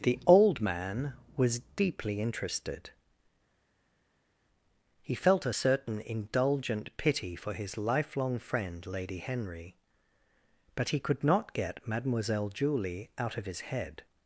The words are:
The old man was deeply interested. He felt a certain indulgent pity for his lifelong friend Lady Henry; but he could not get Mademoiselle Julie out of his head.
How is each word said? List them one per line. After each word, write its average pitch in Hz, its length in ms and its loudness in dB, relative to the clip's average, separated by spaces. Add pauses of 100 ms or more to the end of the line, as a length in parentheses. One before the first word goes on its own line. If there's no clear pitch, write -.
The 120 220 2
old 190 360 10
man 98 520 -2 (240)
was 120 240 2 (140)
deeply 104 460 0
interested. - 680 -4 (2000)
He - 140 -4
felt 185 320 4
a 113 60 0
certain 120 500 0
indulgent 123 960 -2
pity 95 400 -2
for 95 200 -6
his 98 220 -6
lifelong 127 640 -2
friend 90 480 -6
Lady 92 320 -4
Henry; 92 580 -6 (1000)
but 123 140 -2
he 143 100 0
could - 240 0
not 180 300 2
get 92 340 -4
Mademoiselle 110 600 0
Julie 104 680 -2
out 120 180 -4
of 98 100 -6
his 92 160 -8
head. 85 420 -8 (220)